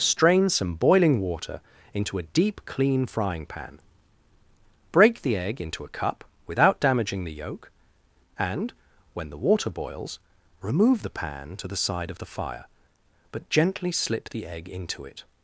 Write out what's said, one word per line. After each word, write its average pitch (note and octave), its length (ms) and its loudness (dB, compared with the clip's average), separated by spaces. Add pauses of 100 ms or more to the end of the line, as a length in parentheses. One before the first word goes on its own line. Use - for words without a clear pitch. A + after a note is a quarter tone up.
Strain F#3 480 4
some F2 260 -2
boiling D3+ 460 6
water E2+ 400 -6 (320)
into G2+ 240 -2
a F2 60 -4
deep G3 420 2
clean C3 400 2
frying F#2 400 -2
pan; C#2+ 340 -12 (1120)
break A3 300 6
the A#2 160 0
egg G2 240 -4
into D#2+ 220 -6
a - 60 -12
cup - 340 -4 (240)
without C#3 320 4
damaging A#2 440 2
the E2 100 -6
yolk, F2 380 -10 (680)
and, D#3 340 -4 (400)
when D#2+ 160 -6
the D2 80 -12
water D#3 320 2
boils, D#2 500 -8 (420)
remove F#3+ 400 2
the - 80 -6
pan C#2+ 460 -8
to G2 120 -10
the G2 80 -8
side F2 340 -4
of F2 80 -10
the - 80 -10
fire, C2 420 -8 (640)
but - 180 -10
gently F3+ 420 0
slip - 380 -4
the G2 160 -8
egg E2+ 220 -10
into F2+ 380 -8
it. - 180 -16 (200)